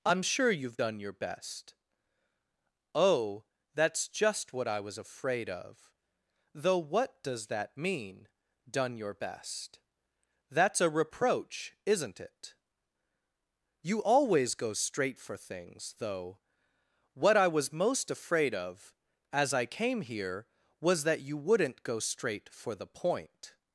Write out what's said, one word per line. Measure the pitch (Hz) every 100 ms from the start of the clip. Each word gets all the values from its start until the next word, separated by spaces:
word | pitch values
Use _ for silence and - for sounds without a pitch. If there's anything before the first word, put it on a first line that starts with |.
"I'm | 208 180
sure | 180 - 254
you've | 170 127 117
done | 117 107
your | 101
best." | 92 92 90 - - - _ _ _ _ _ _ _ _ _ _ _ _
"Oh, | 147 190 147 107 104 _ _ _
that's | 147 160 - -
just | - 214 208 -
what | 127 117
I | 104
was | 101 101
afraid | 98 - 135 123 101
of. | 90 101 - _ _ _ _ _ _ _
Though | 151 165 185
what | 147 190 262 _
does | 139 120 110
that | 107 101 135
mean, | 180 170 101 98 104 _ _ _ -
'done | 135 127 120
your | 104 98
best'? | 95 - - - - - _ _ _ _ _ _ _
That's | 131 196 -
a | 170
reproach, | 151 156 - 254 175 - - - _
isn't | - 202 123 -
it? | 87 _ - _ _ _ _ _ _ _ _ _ _ _ _ _
You | 156 220
always | 196 254 269 165 120
go | - 117
straight | 104 - - 135 117
for | - 101
things, | - 92 87 95 - -
though... | 110 95 90 98 _ _ _ _ _ _ _
What | - 175 214
I | 185
was | 156 135
most | 156 208 269 -
afraid | 139 - 165 139
of, | 101 90 92 - _ _ _ _
as | 139 143
I | 131 120
came | - 233 247
here, | 123 110 95 92 - _ _ _
was | 160 180
that | 151 143
you | 135 147
wouldn't | 147 226 147 -
go | - 113
straight | - - 127 104 -
for | - - 98
the | 98
point." | - 175 135 80 _ - _ _